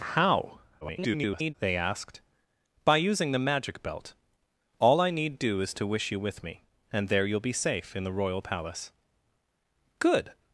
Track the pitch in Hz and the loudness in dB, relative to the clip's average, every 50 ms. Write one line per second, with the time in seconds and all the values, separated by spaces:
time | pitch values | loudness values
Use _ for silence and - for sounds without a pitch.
0 | - - - 156 175 196 143 90 - - - - - _ _ _ - 87 82 - | -6 0 2 4 4 6 4 2 0 -4 -12 -20 -20 _ _ _ -10 -10 -8 -2
1 | 185 123 104 151 143 104 95 - 156 160 147 _ 110 95 90 87 85 92 107 - | 0 0 0 2 0 -2 -2 -2 -4 -6 -4 _ -2 0 0 0 0 -2 -2 -4
2 | - - - - _ _ _ _ _ _ _ _ _ _ _ _ _ 151 151 156 | -8 -14 -16 -20 _ _ _ _ _ _ _ _ _ _ _ _ _ 4 4 6
3 | 165 202 214 - 175 143 135 127 127 147 143 139 - - - - - 82 78 - | 4 2 0 0 0 0 0 0 0 0 0 -2 -2 -6 -10 -8 -8 -8 -8 -8
4 | - - - _ _ _ _ _ _ _ _ _ _ _ _ _ - 117 139 165 | -12 -16 -20 _ _ _ _ _ _ _ _ _ _ _ _ _ 6 6 6 6
5 | 180 180 170 160 151 156 143 - 135 113 101 95 95 - - - 107 101 107 107 | 4 0 0 -2 -4 -4 -4 -2 0 0 2 0 -2 -2 -2 -6 -2 -2 -2 -2
6 | - - 104 98 101 101 - - - 82 82 - _ _ _ _ _ _ - 104 | -2 -2 -4 -2 -2 -4 -6 -6 -12 -12 -12 -12 _ _ _ _ _ _ -4 -4
7 | 101 95 104 98 98 101 104 104 113 127 120 - - 165 123 90 - - - 98 | 0 2 2 2 2 2 0 -2 -2 -2 -4 -2 -2 -2 -2 -2 -6 -6 -8 -6
8 | 95 92 92 101 98 95 92 98 - - 98 87 80 82 - - - - _ _ | -6 -4 -2 -2 -2 0 -2 -4 -4 -4 -6 -4 -4 -8 -10 -10 -14 -16 _ _
9 | _ _ _ _ _ _ _ _ _ _ _ _ _ _ _ _ _ _ _ _ | _ _ _ _ _ _ _ _ _ _ _ _ _ _ _ _ _ _ _ _
10 | - 339 330 - - - - _ _ _ | 2 4 4 4 0 -4 -18 _ _ _